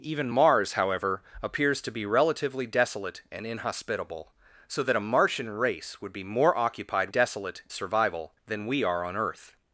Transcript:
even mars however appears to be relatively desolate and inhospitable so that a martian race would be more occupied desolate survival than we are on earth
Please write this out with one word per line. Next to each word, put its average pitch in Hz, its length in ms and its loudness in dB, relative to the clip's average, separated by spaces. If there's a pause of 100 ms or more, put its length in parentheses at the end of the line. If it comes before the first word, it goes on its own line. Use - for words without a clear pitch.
even 147 300 -4
mars 123 440 6
however 95 500 0 (200)
appears 143 380 0
to 123 100 -6
be 107 160 -6
relatively 131 600 0
desolate 110 560 -2 (100)
and 95 120 -8
inhospitable 101 880 -6 (360)
so 147 160 -4
that 120 120 4
a 104 40 2
martian 123 500 2
race 104 500 -4
would 98 120 -10
be 98 100 -10
more 120 340 2
occupied 104 540 0
desolate 101 640 -2
survival 92 640 0 (120)
than 107 220 -6
we 131 160 0
are 87 200 0
on 90 140 -4
earth - 380 -6 (180)